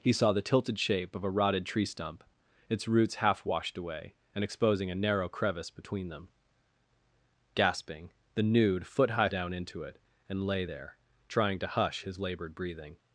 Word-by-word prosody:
He 125 - +5
saw 110 - +5
the 100 - +1
tilted 120 -1 +2
shape 90 -3 0
of - - -7
a 100 - 0
rotted 100 -1 +3
tree 105 +2 0
stump, - - -8 0.5
its 110 -1 -2
roots 115 -1 +4
half - - +2
washed - - -2
away 85 -3 -8 0.2
and 100 - -2
exposing 100 -2 +2
a 90 - -5
narrow 100 -2 +1
crevice - - -2
between 95 -3 -7
them. 80 -3 -13 1.2
Gasping, 80 +3 +1 0.2
the 110 - +1
nude, 110 -5 +4
foot 130 -4 +3
high 115 -3 +4
down 90 -2 -3
into 90 -1 -7
it, - - -12 0.3
and 95 0 -3
lay 95 -2 0
there, 90 - -10 0.3
trying 100 -5 +1
to - - -3
hush - - 0
his 95 -1 -9
labored 90 -4 -6
breathing. 80 -5 -8
95 Hz, 180 wpm, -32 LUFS, 90-105 Hz, 1.2 s, He